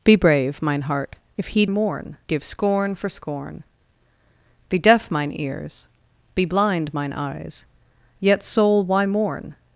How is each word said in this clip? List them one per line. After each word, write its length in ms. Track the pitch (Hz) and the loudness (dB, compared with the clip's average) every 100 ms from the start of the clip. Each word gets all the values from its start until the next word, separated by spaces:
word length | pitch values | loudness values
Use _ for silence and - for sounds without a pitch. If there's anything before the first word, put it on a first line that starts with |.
Be 120 | - | 6
brave, 480 | 214 175 147 131 143 | 6 6 4 0 -4
mine 180 | 156 143 | -4 -2
heart, 320 | 139 143 - - _ - | -2 -4 -6 -14 _ -10
if 100 | - | -4
he 180 | 214 202 | 0 0
mourn, 480 | 196 214 139 - 147 - | 0 -2 -4 -10 -16 -6
Give 160 | 151 | -4
scorn 500 | - - 202 196 196 | -4 -2 0 0 -2
for 160 | 190 196 | -6 -8
scorn; 540 | - - 143 147 151 - _ _ _ _ _ _ _ _ _ _ | -8 -8 -10 -10 -14 -20 _ _ _ _ _ _ _ _ _ _
Be 80 | 185 | 4
deaf, 320 | 208 226 - | 6 6 4
mine 240 | 151 147 | -4 -4
ears, 520 | - 135 135 147 - - _ _ _ _ | -4 -6 -6 -10 -12 -16 _ _ _ _
be 100 | - | -4
blind, 480 | 180 185 208 180 147 | 0 2 2 0 -2
mine 200 | 147 143 | -4 -6
eyes, 520 | - 143 143 160 - - _ _ _ _ _ | -6 -8 -8 -12 -14 -16 _ _ _ _ _
Yet 240 | 190 196 | 2 2
soul, 400 | - - 208 208 | 2 2 4 4
why 240 | 185 190 202 | 2 0 0
mourn? 480 | 208 208 139 - - _ | 0 -2 -4 -10 -18 _